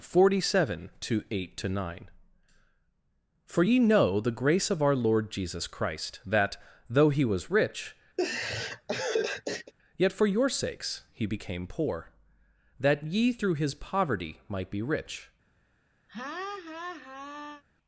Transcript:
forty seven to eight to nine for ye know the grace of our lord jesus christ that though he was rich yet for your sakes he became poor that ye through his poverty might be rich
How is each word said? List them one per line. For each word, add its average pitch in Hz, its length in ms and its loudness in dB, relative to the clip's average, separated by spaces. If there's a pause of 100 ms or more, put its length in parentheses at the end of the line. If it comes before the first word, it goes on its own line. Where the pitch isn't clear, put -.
forty 196 460 4
seven 110 460 0 (100)
to 110 280 0
eight 95 280 -4
to - 100 -4
nine 92 420 -4 (1400)
for 175 200 2
ye 233 160 4
know 165 420 6
the 117 100 0
grace 143 380 2
of 160 140 0
our 143 120 4
lord 110 360 2
jesus 87 360 -6
christ - 560 -6
that 101 360 2 (280)
though 143 220 6
he 143 160 2
was 98 240 0
rich - 480 -2 (2000)
yet 185 160 2
for - 140 2
your 226 240 2
sakes - 640 -6
he 110 120 -2
became 92 400 -6
poor 98 440 -4 (680)
that 147 260 2
ye 214 280 2
through 202 220 0
his 143 200 0
poverty 113 760 -2
might 95 200 -4
be 101 120 -4
rich - 500 -6 (2500)